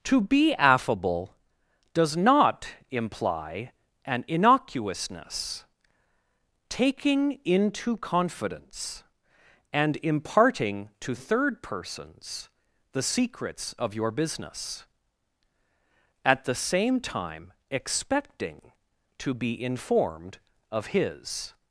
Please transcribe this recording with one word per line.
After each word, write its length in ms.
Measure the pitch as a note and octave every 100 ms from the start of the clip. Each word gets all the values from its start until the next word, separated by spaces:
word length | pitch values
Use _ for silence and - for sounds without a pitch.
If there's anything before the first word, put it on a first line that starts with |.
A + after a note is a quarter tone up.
To 140 | - C4
be 340 | G3+ C#4 D#4
affable 800 | - C#3 B2+ - G#2 F#2 E2+ F#2+ _ _ _ _ _ _
does 240 | E3+ D#3+ D#3+
not 500 | G#3 C#4+ C#3+ - - - _
imply 800 | B2 A2+ - G#2 E2 D#2 F2 B2 _ _ _
an 200 | - B2
innocuousness 1400 | - E3 A3 C4 - B2+ G#2 F2 - F2 - - - - _ _ _ _ _ _ _ _ _ _ _
taking 640 | - C4 C4 C#4+ C#4 C#4+ C4
into 540 | - F#3 G#3 G3+ A#3+ A3+
confidence, 1040 | - F3 F3+ - G2+ D2+ - - - - _ _ _ _ _ _ _
and 240 | D3 D3+ C#3+
imparting 920 | E3 D3+ - - B3+ - G#2+ G2+ G2+ _
to 120 | -
third 480 | A#2+ - A3+ C#4+ A#3
persons 880 | - F#2+ F2 - D#2 - - - - _ _ _ _
the 100 | C3
secrets 720 | - - B3 - G#2+ - -
of 200 | - A#2
your 160 | G#2+ A2
business, 760 | A2+ D#3+ - E2+ - - - - _ _ _ _ _ _ _ _ _ _ _ _ _
at 220 | C3 C3+
the 100 | -
same 460 | B2 - F3+ A#3 B3+
time 500 | - G#2+ F2 D#2+ F2+ _ _
expecting 1000 | C3+ - - - C#4 C#4+ _ F2+ D2 - _ _ _ _ -
to 160 | C#3+
be 280 | A#2+ A#2+ A2+
informed 760 | B2 B2 - A#3 G#2 D#2+ F2+ - _ _ _
of 160 | A2 G2+
his. 680 | G3 A2+ D2 A1+ - - _ _